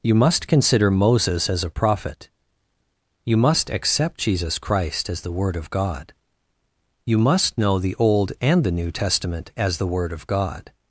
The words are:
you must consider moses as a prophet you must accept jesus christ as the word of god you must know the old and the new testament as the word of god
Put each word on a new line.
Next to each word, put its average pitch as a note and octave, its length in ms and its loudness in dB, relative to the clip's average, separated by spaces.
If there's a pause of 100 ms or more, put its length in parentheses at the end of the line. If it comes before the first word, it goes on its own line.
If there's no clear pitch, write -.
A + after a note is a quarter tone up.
you A2+ 120 2
must C3+ 320 4
consider A#2+ 420 4
moses G2 580 2
as F2+ 160 -2
a F2 60 -6
prophet - 580 -4 (960)
you A2+ 140 2
must C#3 320 2
accept - 480 -2
jesus E2+ 400 -2
christ F#2 520 -4
as F2+ 120 -6
the F2 100 -8
word F#2 240 -2
of D#2+ 140 -8
god F#2+ 440 -6 (920)
you A2+ 140 2
must C#3 360 2
know G2+ 220 2
the F#2 220 -2
old G#2 320 2 (100)
and D#3+ 220 2
the G2 80 0
new E2+ 180 -2
testament F2 680 -4
as G2 220 -2
the G2+ 80 -4
word F2 260 -2
of E2 140 -12
god G2 460 -6 (180)